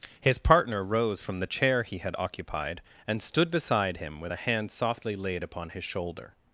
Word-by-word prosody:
His 130 -2 +4
partner 120 - +6
rose 105 -1 0
from 95 -1 -6
the 95 - -2
chair 130 -3 +3
he 95 -4 -9
had - - -5
occupied, - - -5 0.3
and 110 -1 -1
stood 165 +2 +3
beside 105 - +2
him 75 -1 -10
with 85 +1 -6
a 90 - -3
hand 110 +1 0
softly 115 -3 -1
laid 95 -2 -4
upon 85 -1 -8
his - - -9
shoulder. 85 -1 -6
105 Hz, 195 wpm, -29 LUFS, 90-120 Hz, 0.3 s, partner